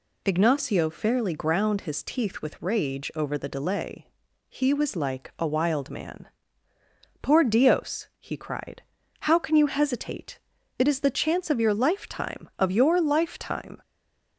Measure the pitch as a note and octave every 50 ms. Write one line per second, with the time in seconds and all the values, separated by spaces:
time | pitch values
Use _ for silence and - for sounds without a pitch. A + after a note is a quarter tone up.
0 | _ _ _ _ _ G3 F3 F3 G3 A#3 C#4 C#4+ - - G#3 F3+ D#3+ D#3+ - -
1 | - G#3+ B3 B3+ A3+ F#3+ D#3+ D3 - D#3 D#3+ F#3 G#3+ G#3+ G#3 G3+ - E3 C#3+ -
2 | - - - B3+ A#3 G3 - - - D3+ - - - F3+ A3+ A3+ D#3 C3+ C3+ C#3
3 | C#3+ E3+ - D#3 D#3 C3+ D3 C#3+ - C#3 C#3 C#3 C#3 F3 G3+ F3+ - - - -
4 | - _ _ _ _ _ _ _ _ _ _ - B3+ C4 C#4+ C#4 D4 C#4+ - F3
5 | D3 C3+ C3 C3 _ - _ - E3+ D3+ D3 D3+ E3 E3+ D#3+ D3 C3+ - C3 -
6 | - E2+ - - - - _ _ _ _ _ _ _ _ _ _ _ _ _ _
7 | _ _ _ _ - B3 D4 E4 D#4+ A#3 G3 A3+ C4 C4 E3+ - - - - -
8 | - _ _ _ _ - D#3 C3 - - C3 - - - - - _ _ _ _
9 | _ _ _ _ - - D#4+ E4+ E4 D#4 D#4 D4+ D4 C#4+ - C#4 D4 D4 B3 A3
10 | - - - - - - - _ _ _ _ _ _ _ _ - B3+ C#4+ C#4 -
11 | - C#4 - - - D#4 E4 F#4 F4+ - C#4+ A3+ A3+ A3 G#3 G#3 A#3+ D4+ G4 -
12 | - - - - - - - - - - _ - F#3+ F3+ F#3 G#3+ C4 D#4 E4+ F4+
13 | E4 D4 C#4+ D#4 E4+ - - - - - - - - - - - _ _ _ _
14 | _ _ _ _ _ _ _